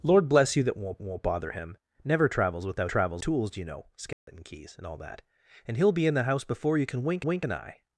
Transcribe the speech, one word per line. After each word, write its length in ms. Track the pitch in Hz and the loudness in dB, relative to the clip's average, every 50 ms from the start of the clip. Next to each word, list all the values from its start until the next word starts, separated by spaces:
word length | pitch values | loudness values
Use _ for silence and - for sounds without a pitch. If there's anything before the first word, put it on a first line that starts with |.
| - | 4
"Lord 240 | 151 185 196 175 | 6 6 6 6
bless 280 | 135 143 147 135 - - | 6 6 6 6 6 4
you, 80 | 147 127 | 2 2
that 140 | 123 - | 2 -2
won't 220 | 107 101 95 90 - | -2 -6 -8 -8 -8
won't 220 | 104 98 92 87 | -8 -8 -8 -4
bother 280 | - 90 87 87 78 80 | -2 -2 -2 -2 -4 -6
him! 260 | - - 82 82 87 _ _ _ _ _ | -8 -10 -10 -12 -14 _ _ _ _ _
Never 260 | _ 139 156 160 160 139 | _ -2 2 4 4 4
travels 360 | - - 101 90 85 87 90 | 4 2 2 2 0 -2 -6
without 240 | 95 92 - 92 | -4 -2 -2 -2
travels 360 | 87 - 117 92 87 85 87 | 0 2 2 2 2 -2 -4
tools, 380 | - 160 160 135 110 101 - | -2 0 0 0 0 -2 -6
you 80 | 98 87 | -8 -10
know 220 | 80 73 69 - - _ | -8 -10 -12 -14 -18 _
skeleton 460 | - - - - _ _ - - 85 | -16 -12 -12 -12 _ _ -20 -20 -20
keys, 320 | 82 - 82 76 73 - - | -18 -16 -16 -16 -16 -18 -16
and 80 | - 87 | -14 -12
all 120 | 85 80 - | -12 -10 -10
that 220 | 78 - - - _ _ _ _ _ _ - - _ | -12 -14 -14 -16 _ _ _ _ _ _ -20 -16 _
and 100 | - 113 | -6 -2
he'll 160 | 120 180 208 | 2 2 4
be 140 | 180 170 160 | 4 4 2
in 80 | 160 147 | 2 2
the 100 | 135 117 | 2 0
house 200 | 131 135 139 - | 0 0 -2 -2
before 320 | - 120 - - 151 156 | -4 -6 -2 0 0 2
you 100 | 151 139 | 2 0
can 160 | - - 123 | 0 -2 -4
wink 220 | 120 156 180 180 - | -2 -2 -2 -2 -2
wink 220 | 156 175 180 | -2 -2 -2
an 100 | 175 127 | -2 -4
eye. 260 | 87 65 57 - - _ _ _ _ | -4 -6 -8 -14 -18 _ _ _ _